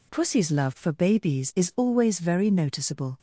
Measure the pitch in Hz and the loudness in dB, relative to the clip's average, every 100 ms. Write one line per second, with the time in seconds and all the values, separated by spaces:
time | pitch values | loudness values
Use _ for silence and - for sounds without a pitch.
0 | _ - 339 269 160 147 135 - 175 147 | _ -4 0 0 2 0 0 -2 -6 0
1 | 180 214 170 135 135 - 175 - 247 240 | 2 2 0 -2 -2 -2 -2 0 0 2
2 | 226 180 170 175 208 185 147 - - 143 | 2 0 -2 0 2 2 0 -2 -8 -6
3 | 135 131 | -6 -6